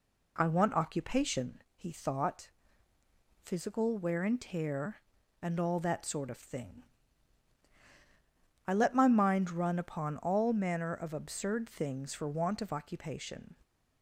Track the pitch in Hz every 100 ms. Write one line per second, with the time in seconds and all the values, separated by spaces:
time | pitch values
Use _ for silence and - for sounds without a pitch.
0 | _ _ _ - 165 165 208 160 165 170
1 | - 262 294 - 123 - _ _ 175 -
2 | - 135 156 - - _ _ _ _ _
3 | _ _ _ _ - 175 208 220 226 220
4 | 175 170 196 247 - 170 156 139 160 -
5 | _ _ _ _ 175 170 170 175 170 -
6 | - 156 135 117 - 131 113 - - _
7 | _ _ _ _ _ _ _ _ - -
8 | - _ _ _ _ _ - 190 233 254
9 | 262 226 196 190 180 170 175 175 170 -
10 | 151 151 170 202 233 226 185 170 165 -
11 | 160 151 147 - 196 226 233 - 147 131
12 | 139 - 151 156 170 208 202 147 - 170
13 | 160 123 - - - - _ _ _ _